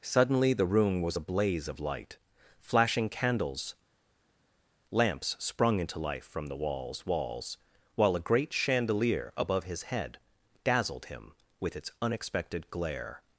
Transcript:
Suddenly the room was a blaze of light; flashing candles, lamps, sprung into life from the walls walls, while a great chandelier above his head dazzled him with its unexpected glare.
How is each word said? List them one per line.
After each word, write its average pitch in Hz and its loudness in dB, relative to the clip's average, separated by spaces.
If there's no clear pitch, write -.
Suddenly 131 4
the 104 4
room 95 4
was 85 0
a 85 -2
blaze 90 0
of 71 -8
light; 71 -6
flashing 117 2
candles, 95 -2
lamps, 107 0
sprung 113 0
into 82 -4
life 73 -4
from 78 -8
the 69 -6
walls 69 -6
walls, 64 -4
while 101 4
a 85 -4
great 131 2
chandelier 110 0
above 95 0
his 90 -8
head 87 -6
dazzled 120 0
him 55 -14
with 90 -4
its - -10
unexpected 98 -4
glare. 71 -6